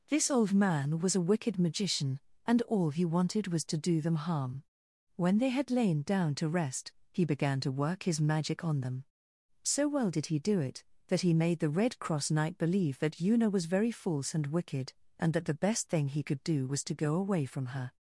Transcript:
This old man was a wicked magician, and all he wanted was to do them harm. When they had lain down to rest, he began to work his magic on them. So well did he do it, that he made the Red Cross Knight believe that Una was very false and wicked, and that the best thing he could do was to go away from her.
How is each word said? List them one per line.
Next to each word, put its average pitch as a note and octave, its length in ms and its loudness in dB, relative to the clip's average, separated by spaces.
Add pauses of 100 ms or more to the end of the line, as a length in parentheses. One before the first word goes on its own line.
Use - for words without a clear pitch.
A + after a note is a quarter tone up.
This D4+ 240 0
old A3 220 4
man E3 460 2
was F#3 160 0
a F#3+ 60 4
wicked G3 360 0
magician, D#3 600 0 (260)
and A#3 180 4
all F#3 260 2
he E3 160 0
wanted F3+ 420 0
was E3+ 180 -2
to - 120 -4
do D#3+ 240 0
them E3 140 0
harm. D3 480 -4 (520)
When F#3 220 2
they C4 120 2
had C4 220 -2
lain G3+ 320 2
down F3 320 0
to D#3+ 140 -2
rest, D#3 440 -4 (200)
he F3+ 120 2
began C#3+ 360 0
to C#3 100 -2
work C#3+ 320 -2
his D#3+ 160 -2
magic D#3 440 0
on D3+ 180 0
them. B2+ 240 -6 (580)
So C#4+ 240 0
well C#4 220 0
did D#3 180 -2
he D#3 120 0
do G3+ 200 0
it, C3 240 -4 (240)
that F3+ 140 0
he F3 120 4
made E3 260 2
the D#3+ 100 0
Red G3 300 0
Cross D3+ 320 -2
Knight D#3 260 0
believe E3+ 420 0
that D#3 220 -2
Una A3 280 2
was F#3+ 160 0
very G3 260 0
false D#3 420 -4
and D3+ 140 0
wicked, C#3 460 -4 (260)
and E3 140 0
that E3 120 0
the D#3 80 -2
best G3 340 -2
thing D3 220 0
he C#3+ 140 -4
could C#3+ 200 -4
do C#3 240 0
was C#3 180 -4
to D#3+ 100 -4
go D3+ 200 0
away F#3+ 300 0
from B2+ 220 -6
her. B2+ 240 -8 (200)